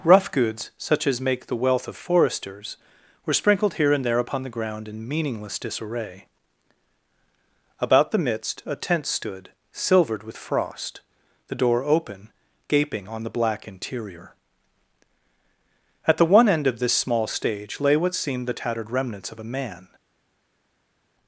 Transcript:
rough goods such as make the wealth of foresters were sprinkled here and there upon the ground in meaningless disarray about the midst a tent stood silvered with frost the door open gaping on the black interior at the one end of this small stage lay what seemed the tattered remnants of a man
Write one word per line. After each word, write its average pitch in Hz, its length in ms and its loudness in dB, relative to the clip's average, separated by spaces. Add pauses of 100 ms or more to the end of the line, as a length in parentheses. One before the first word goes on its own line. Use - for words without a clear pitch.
rough 190 280 8
goods 113 480 0
such - 260 0
as 127 160 0
make 131 240 -2
the 127 100 -4
wealth 127 320 0
of 104 80 -10
foresters 120 800 0 (500)
were 151 80 0
sprinkled 202 400 2
here 147 180 4
and 143 100 0
there 120 140 2
upon 127 240 -2
the 131 80 -8
ground 110 380 -6
in 110 200 -8
meaningless 127 520 -4
disarray 107 680 -8 (1500)
about 131 320 4
the 226 60 0
midst 127 480 -2
a 156 100 -4
tent 160 300 -4
stood 95 440 -8 (220)
silvered 120 520 2
with 107 120 -12
frost - 680 -4 (480)
the 147 60 -4
door 123 280 2
open 139 480 0 (360)
gaping 143 400 0
on 110 180 -8
the 113 120 -8
black 113 320 -2
interior 95 680 -10 (1700)
at 160 80 4
the 170 80 4
one 208 240 8
end 156 180 2
of 117 140 2
this 120 140 0
small 113 340 0
stage 107 540 -4
lay 143 160 4
what 180 180 0
seemed 127 320 -4
the 120 60 -2
tattered 113 380 -6
remnants 120 420 -4
of 107 60 -14
a 110 100 -10
man 107 400 -8 (1400)